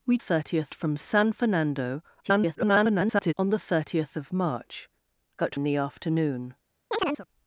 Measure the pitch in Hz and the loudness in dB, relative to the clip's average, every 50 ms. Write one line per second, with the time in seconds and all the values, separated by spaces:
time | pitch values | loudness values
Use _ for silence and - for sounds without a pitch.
0 | _ - 240 240 - - 180 156 151 - - 160 151 - - - - 156 147 143 | _ 0 0 0 0 0 0 0 0 0 -2 -2 -2 -4 -8 -4 -2 -2 -2 -2
1 | - - - 208 214 220 220 - 240 226 196 165 156 151 143 139 127 123 131 151 | -4 0 2 2 2 2 2 0 0 2 2 2 0 0 0 -2 -2 -4 -4 -6
2 | _ - _ _ _ - 196 202 208 165 - - - 208 196 202 214 226 208 180 | _ -14 _ _ _ 2 2 4 4 0 0 0 2 4 4 4 4 4 2 2
3 | 185 220 - 208 - 175 156 - 190 196 214 190 - - 180 160 151 - - 160 | 2 2 2 2 2 2 0 0 0 0 0 -2 0 0 0 0 0 0 -2 -2
4 | 156 - - 156 139 - 180 185 185 160 127 110 - _ - - - _ _ _ | -2 -2 -6 -10 -8 -4 -2 -2 0 0 -2 -4 -6 _ -14 -14 -14 _ _ _
5 | _ _ _ _ _ _ _ - 165 - - 143 143 147 143 143 139 139 - - | _ _ _ _ _ _ _ -4 -4 -4 -2 -2 -2 0 0 -2 -2 -4 -8 -6
6 | - 165 160 165 160 147 135 123 123 127 131 _ _ _ _ _ _ _ - 466 | -4 -2 0 0 0 0 -2 -4 -8 -12 -14 _ _ _ _ _ _ _ -4 -2
7 | 453 277 294 - 185 _ _ _ _ | -2 -2 -4 -6 -10 _ _ _ _